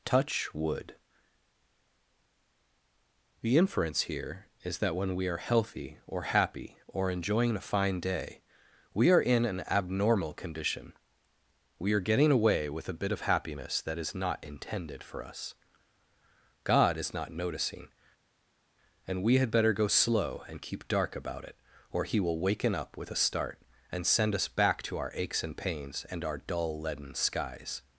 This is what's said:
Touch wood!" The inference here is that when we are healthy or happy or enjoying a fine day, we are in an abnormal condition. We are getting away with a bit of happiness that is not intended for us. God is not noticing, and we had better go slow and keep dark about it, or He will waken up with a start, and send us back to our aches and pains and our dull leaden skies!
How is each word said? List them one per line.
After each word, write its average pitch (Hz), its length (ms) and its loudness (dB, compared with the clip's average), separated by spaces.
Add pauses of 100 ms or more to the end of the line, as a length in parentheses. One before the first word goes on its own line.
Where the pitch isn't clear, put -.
Touch - 480 0
wood!" 78 420 -4 (2500)
The 117 160 4
inference 87 440 2
here 73 460 -6 (160)
is - 160 -4
that 92 160 2
when 92 200 0
we 92 120 0
are 85 100 0
healthy 78 680 0
or 90 180 -4
happy 87 540 0 (100)
or 95 220 0
enjoying 104 460 2
a 92 60 -4
fine 98 380 0
day, 87 420 -4 (520)
we 120 160 6
are 180 120 8
in 120 240 4
an 92 240 -2
abnormal 95 640 2
condition. - 600 -6 (840)
We 104 140 2
are 104 80 4
getting 113 280 4
away 104 400 4
with 76 200 -6
a 82 100 -6
bit 98 140 -2
of 98 80 -4
happiness 76 600 0
that 80 160 -4
is 82 160 -4
not 92 300 -2
intended 73 580 -8
for - 220 -10
us. - 320 -12 (1080)
God 107 340 4
is 80 160 -2
not 78 180 -4
noticing, 82 560 -4 (1200)
and 92 160 -2
we 123 160 4
had 131 120 2
better 110 220 4
go 104 140 2
slow 101 640 2
and 80 120 -10
keep - 280 -10
dark 98 260 0
about 67 300 -8
it, - 120 -16 (360)
or 87 120 0
He 110 140 0
will 85 220 0
waken 101 340 2
up - 220 -6
with 82 140 -10
a - 60 -4
start, - 440 -2 (320)
and 90 120 -4
send 107 300 4
us - 140 -2
back 101 340 2
to 87 160 -6
our 67 160 -4
aches 90 300 -4
and 78 120 -8
pains 73 540 -6
and 82 140 -6
our 78 140 -4
dull 82 420 -4
leaden 71 340 -6
skies! - 680 -4 (160)